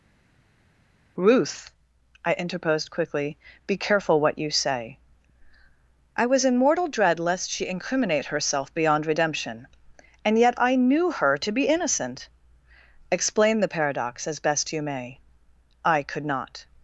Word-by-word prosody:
"Ruth," -, -, +3 dB, 0.6 s
I -, -, +3 dB
interposed 170 Hz, -5 st, -3 dB
quickly, 155 Hz, -3 st, -4 dB, 0.3 s
"be 195 Hz, -2 st, -2 dB
careful 200 Hz, -7 st, +2 dB
what 155 Hz, -, +2 dB
you 155 Hz, -1 st, -5 dB
say." 120 Hz, -6 st, -1 dB, 1.2 s
I 230 Hz, -, +2 dB
was 265 Hz, +1 st, +3 dB
in 250 Hz, -2 st, +3 dB
mortal 325 Hz, +7 st, +3 dB
dread 190 Hz, -, +2 dB
lest 175 Hz, +2 st, -2 dB
she -, -, -3 dB
incriminate 185 Hz, -, -2 dB
herself 145 Hz, -2 st, -2 dB
beyond 155 Hz, -1 st, +2 dB
redemption, 150 Hz, -7 st, -2 dB, 0.6 s
and 215 Hz, +1 st, +2 dB
yet 240 Hz, +1 st, +6 dB
I 250 Hz, +2 st, +3 dB
knew 280 Hz, +8 st, +3 dB
her 140 Hz, -, +2 dB
to 210 Hz, -, -3 dB
be 265 Hz, +6 st, 0 dB
innocent! 275 Hz, -, 0 dB, 0.8 s
Explain 215 Hz, +4 st, +3 dB
the 185 Hz, -, +3 dB
paradox 145 Hz, -5 st, -3 dB
as 155 Hz, -3 st, -5 dB
best 150 Hz, +1 st, 0 dB
you 155 Hz, -1 st, -4 dB
may. 130 Hz, -3 st, -8 dB, 0.6 s
I 155 Hz, -4 st, +3 dB
could 150 Hz, +2 st, -8 dB
not. 135 Hz, -, -6 dB
165 Hz, 135 wpm, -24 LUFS, 150-220 Hz, 1.2 s, yet